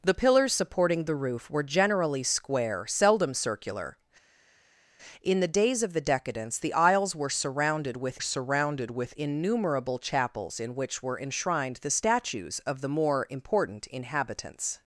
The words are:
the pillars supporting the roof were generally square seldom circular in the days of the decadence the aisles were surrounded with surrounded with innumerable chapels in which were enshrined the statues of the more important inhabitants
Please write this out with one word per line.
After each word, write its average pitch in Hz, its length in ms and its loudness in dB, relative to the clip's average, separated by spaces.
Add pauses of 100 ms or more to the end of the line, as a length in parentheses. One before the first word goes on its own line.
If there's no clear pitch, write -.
the 180 120 4
pillars 254 400 4
supporting 170 520 2
the 156 120 -2
roof 127 340 -4
were 151 120 0
generally 160 600 2
square 113 640 -2
seldom 202 480 4
circular 101 640 -4 (1200)
in 190 200 2
the 175 60 4
days 220 360 2
of 185 80 -4
the 165 80 0
decadence 123 580 -2
the - 140 -2
aisles 180 420 4
were 143 140 -4
surrounded 143 720 0
with 127 200 -4
surrounded 139 720 -2
with 123 240 -4
innumerable 147 840 0
chapels 120 600 -2
in 117 160 -6
which 135 260 -4
were 127 180 -4
enshrined 139 580 -4
the 147 120 -6
statues 220 680 -2
of 139 200 -4
the 135 80 -4
more 147 400 2
important 135 600 -2
inhabitants - 960 -6 (160)